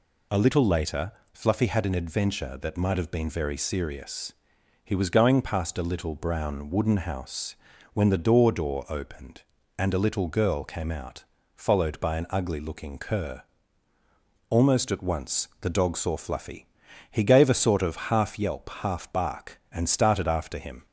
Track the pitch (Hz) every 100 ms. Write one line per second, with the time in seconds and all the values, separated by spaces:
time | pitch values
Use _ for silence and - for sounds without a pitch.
0 | _ _ _ 101 113 147 113 82 78 73
1 | 90 - _ - 113 - 110 113 98 90
2 | 85 104 101 - 67 67 80 85 92 90
3 | 82 - 80 82 76 73 - 95 82 69
4 | - - - _ _ _ _ _ _ 95
5 | 95 113 120 135 - 101 85 - 85 87
6 | 82 78 85 82 76 71 73 92 107 101
7 | 87 67 62 - - - _ - - -
8 | 104 92 85 120 120 87 76 69 65 73
9 | 69 - 67 - _ _ _ - 95 92
10 | 107 - 87 107 107 73 - - 80 76
11 | 65 - _ _ _ _ - 101 80 -
12 | 80 80 85 95 90 76 78 76 76 69
13 | - 107 76 64 _ _ _ _ _ _
14 | _ _ _ _ _ 117 139 127 - 98
15 | 92 80 65 - - _ 90 90 90 82
16 | - 78 - 73 - - _ _ _ -
17 | - - 107 131 139 120 120 101 90 -
18 | - 113 107 - 101 69 - - 104 87
19 | - 92 85 - - - _ 90 85 -
20 | 107 98 82 80 - 76 71 62 _